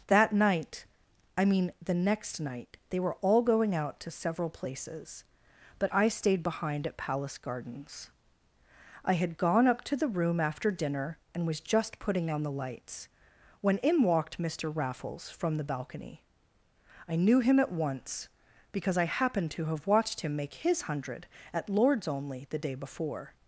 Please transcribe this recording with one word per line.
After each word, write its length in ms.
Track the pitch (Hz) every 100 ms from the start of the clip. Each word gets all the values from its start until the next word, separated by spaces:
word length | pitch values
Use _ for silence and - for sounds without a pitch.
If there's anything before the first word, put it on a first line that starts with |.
| -
"That 260 | 202 214
night 520 | 208 208 175 - - - _ _ _ _ -
I 80 |
mean 260 | 196 190 180 -
the 120 | -
next 460 | 175 185 214 - -
night 380 | 143 123 - - _
they 100 | 185
were 160 | 180
all 260 | - 190 226
going 340 | 240 220 220
out 240 | 170 147 -
to 100 | -
several 380 | - 165 165 165
places, 760 | - 131 135 - 160 - - _ _ _ _ - -
but 120 | 196
I 160 | 196 220
stayed 340 | - 208 190
behind 440 | 165 - 156 147 143
at 100 | -
Palace 400 | - 139 139 -
Gardens. 720 | - 123 120 123 143 - - _ _ _ _ _ _ - - -
I 80 | -
had 240 | 175 175 165
gone 300 | 175 202 254
up 160 | 240
to 120 | - 262
the 100 | 294
room 340 | 180 170 170
after 300 | 151 - 214
dinner, 480 | 185 147 143 139 160 _
and 140 | 175 165
was 140 | 156
just 380 | - 220 220 -
putting 300 | - 180 165
on 120 | 151
the 80 | 151
lights, 580 | 139 131 120 - - - _ _ _ - _
when 160 | 202 196
in 240 | 285 349
walked 360 | 202 165 156 -
Mister 320 | 165 - 160
Raffles 580 | 156 131 139 113 123 -
from 280 | - 165 156
the 80 |
balcony. 580 | 143 131 127 - - - _ _ _ _ _ _ _ - -
I 80 | 165
knew 240 | 190 254
him 180 | 233 269
at 120 | -
once, 580 | 165 151 131 - - - _ _ _ _
because 260 | 196 190 180
I 80 |
happened 460 | 170 - 254 208 160
to 120 | -
have 220 | 156 156 190
watched 340 | 214 220 -
him 140 | 156
make 180 | 147 143
his 280 | - 339 359
hundred 440 | - 147 135 123 - - -
at 160 | 175 -
Lord's 380 | 202 254 262 175
only 400 | 139 143 131 139
the 80 | 151
day 160 | 143
before. 580 | 131 131 - 156 117 135 _